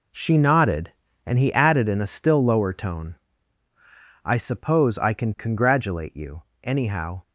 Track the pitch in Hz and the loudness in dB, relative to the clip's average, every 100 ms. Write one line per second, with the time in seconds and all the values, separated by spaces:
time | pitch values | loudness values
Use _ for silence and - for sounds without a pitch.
0 | _ - - 160 143 160 135 78 85 _ | _ -10 0 4 4 4 2 0 -6 _
1 | _ _ - 123 135 123 151 147 107 101 | _ _ -2 0 2 2 4 4 2 0
2 | 101 - 160 151 120 113 98 90 98 82 | -2 -2 2 2 2 2 0 -4 -6 -6
3 | 80 85 _ _ _ _ _ _ _ - | -10 -14 _ _ _ _ _ _ _ -20
4 | - _ - 117 - 117 - 165 135 107 | -20 _ -4 -4 -2 -6 0 2 2 2
5 | 107 110 113 104 113 110 123 135 101 85 | -2 -2 -4 -4 -6 0 2 2 0 -6
6 | 80 71 73 76 _ _ - 139 113 98 | -8 -10 -12 -12 _ _ -6 -4 -4 -6
7 | 80 92 _ | -8 -10 _